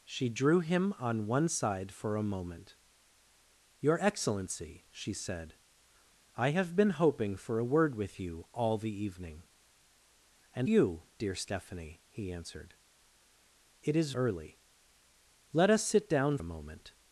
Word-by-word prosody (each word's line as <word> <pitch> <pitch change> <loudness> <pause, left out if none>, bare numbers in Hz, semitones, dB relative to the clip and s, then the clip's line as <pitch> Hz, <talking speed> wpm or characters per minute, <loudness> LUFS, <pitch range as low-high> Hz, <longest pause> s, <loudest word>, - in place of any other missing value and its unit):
She 130 - -3
drew 140 +10 +5
him 180 +3 +1
on 115 -4 -2
one 135 +8 +3
side 100 - -1
for 105 +1 -4
a 105 - -1
moment. 90 -4 -7 1.0
"Your 160 +5 +3
Excellency," 110 - -1
she - - -7
said, 80 -2 -7 0.8
"I 130 +4 +2
have 175 0 0
been 205 -3 +4
hoping 115 - +3
for 115 +4 -3
a 115 - 0
word 150 +1 +4
with 105 -3 -6
you 85 -2 -9
all 115 -2 0
the 110 0 -5
evening." 90 -5 -9 1.1
"And 125 - -1
you, 90 - +4
dear 100 -5 -3
Stephanie," 90 -4 -8
he 100 -5 -8
answered. 85 -1 -12 1.1
"It 150 +1 0
is 160 -4 +2
early. 115 -12 -3 0.9
Let 180 +7 +6
us 220 0 +6
sit 210 -3 +3
down 145 -2 +3
a - - -9
moment." 80 -2 -13
110 Hz, 140 wpm, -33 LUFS, 95-155 Hz, 1.1 s, Let